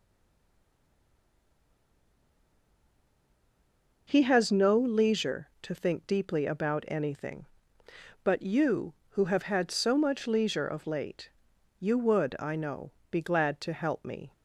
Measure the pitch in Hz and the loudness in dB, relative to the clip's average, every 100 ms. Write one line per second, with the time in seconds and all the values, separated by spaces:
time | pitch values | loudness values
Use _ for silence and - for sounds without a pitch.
0 | _ _ _ _ _ _ _ _ _ _ | _ _ _ _ _ _ _ _ _ _
1 | _ _ _ _ _ _ _ _ _ _ | _ _ _ _ _ _ _ _ _ _
2 | _ _ _ _ _ _ _ _ _ _ | _ _ _ _ _ _ _ _ _ _
3 | _ _ _ _ _ _ _ _ _ _ | _ _ _ _ _ _ _ _ _ _
4 | - 285 247 247 220 196 196 214 254 220 | 2 2 6 4 4 4 4 4 2 2
5 | 220 214 143 - - _ - 180 180 165 | 2 2 -2 -6 -10 _ -12 -4 -2 -2
6 | - 196 190 160 143 151 151 151 - 156 | -2 -2 0 -2 -2 -2 -2 -4 -4 -4
7 | 147 143 - 139 139 _ _ _ - - | -4 -6 -10 -12 -18 _ _ _ -20 -20
8 | - - - 185 190 226 302 180 - - | -20 -4 0 0 0 2 2 2 -2 -12
9 | _ - 180 190 - 196 175 - 233 277 | _ 0 2 0 0 -2 0 -2 0 2
10 | 294 277 - 220 220 165 143 151 - 151 | 2 -2 0 0 2 -2 -4 -6 -4 -4
11 | - - - _ _ _ _ _ 185 247 | -6 -10 -20 _ _ _ _ _ 0 2
12 | 233 208 143 - 147 156 151 135 - _ | 2 2 2 -4 -6 -4 -4 -8 -12 _
13 | _ 170 165 170 147 147 - 160 165 147 | _ -4 0 2 2 -2 -8 -4 -4 -4
14 | - 113 135 _ | -8 -12 -14 _